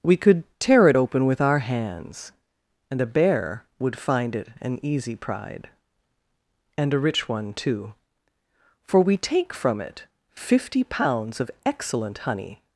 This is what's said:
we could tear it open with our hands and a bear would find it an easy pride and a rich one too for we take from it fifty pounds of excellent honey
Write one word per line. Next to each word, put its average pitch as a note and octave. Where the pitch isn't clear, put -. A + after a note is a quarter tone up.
we F3
could F3
tear B3
it C3+
open C3
with C3
our C#3+
hands A2+
and C3
a B2
bear A#2
would B2
find B2
it -
an B2+
easy C3+
pride -
and C#3+
a C#3+
rich D3+
one G#2+
too G#2+
for F#3
we G3
take F4+
from G#2+
it -
fifty -
pounds A2+
of B2
excellent A2
honey G2